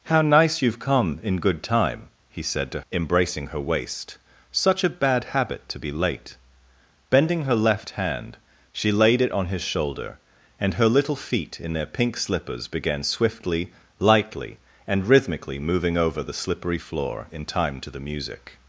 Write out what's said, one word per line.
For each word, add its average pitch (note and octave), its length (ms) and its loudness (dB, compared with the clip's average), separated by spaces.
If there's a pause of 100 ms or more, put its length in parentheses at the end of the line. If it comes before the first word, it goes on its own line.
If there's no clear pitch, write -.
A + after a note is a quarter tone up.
"How D#3+ 180 4
nice D#3 380 4
you've A#2+ 180 2
come A2+ 420 0
in F#2+ 160 0
good F2 240 2
time," D2 480 -2 (220)
he E2 100 -10
said C#2 300 -4
to D2 100 -6 (100)
embracing E2+ 560 -2
her D2+ 120 -6
waist; C#2+ 580 -6 (340)
"such - 320 0
a F3+ 60 0
bad C3 360 0
habit - 440 -4
to - 80 -10
be D2 140 -6
late." D#2 460 -4 (760)
Bending D#3+ 320 4
her C3+ 120 2
left G#2+ 360 2
hand, B1 480 -6 (340)
she - 180 0
laid A2 300 6
it B2 100 2
on F#2+ 160 -2
his F2+ 140 -2
shoulder, C2 580 -4 (400)
and G2 140 2
her A2+ 140 4
little C#3 280 4
feet - 440 -4
in E2 140 -4
their D#2 140 -2
pink A#2+ 300 -2
slippers C2 500 -4
began D2 360 -2
swiftly, F2+ 680 -2 (280)
lightly, G2 600 2 (280)
and G2 180 0
rhythmically E2+ 540 4
moving E2+ 360 0
over D#2+ 280 2
the B1+ 100 -8
slippery F2 460 -4
floor B1 520 -6
in D2+ 140 -10
time D2+ 360 -2
to C2+ 100 -12
the C2+ 80 -12
music. C#2 680 -10